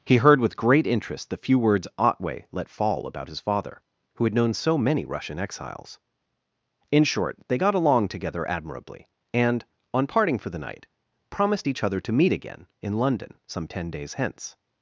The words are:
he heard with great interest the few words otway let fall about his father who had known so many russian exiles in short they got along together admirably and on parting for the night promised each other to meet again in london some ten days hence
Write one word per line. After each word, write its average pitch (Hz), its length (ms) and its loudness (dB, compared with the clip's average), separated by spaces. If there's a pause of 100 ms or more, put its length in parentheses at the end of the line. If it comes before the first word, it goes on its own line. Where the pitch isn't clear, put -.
he 127 120 6
heard 139 220 8
with 113 180 0
great 127 300 2
interest 101 420 -2
the 95 80 -4
few 131 220 2
words 104 280 2 (100)
otway 92 540 0
let - 180 -6
fall 104 360 -2
about 69 220 -8
his 76 120 -12
father - 420 -4 (340)
who - 80 -2
had 113 100 2
known 117 200 2
so 160 240 0
many 127 280 0
russian 73 340 -8
exiles 52 600 -10 (920)
in 151 120 6
short 95 340 -2 (100)
they 127 100 -2
got 190 180 0
along 139 340 2
together 85 420 -6
admirably 78 580 -10 (260)
and 120 300 2 (280)
on 135 160 0
parting 185 300 0
for 98 120 -8
the 85 80 -8
night - 300 -12 (420)
promised 202 380 -2
each 135 180 -2
other 95 160 0
to - 120 -4
meet 143 200 4
again 76 340 -6 (140)
in 101 180 -4
london 120 360 -2 (120)
some 82 220 -6
ten 85 220 -6
days 73 240 -10
hence - 420 -6 (260)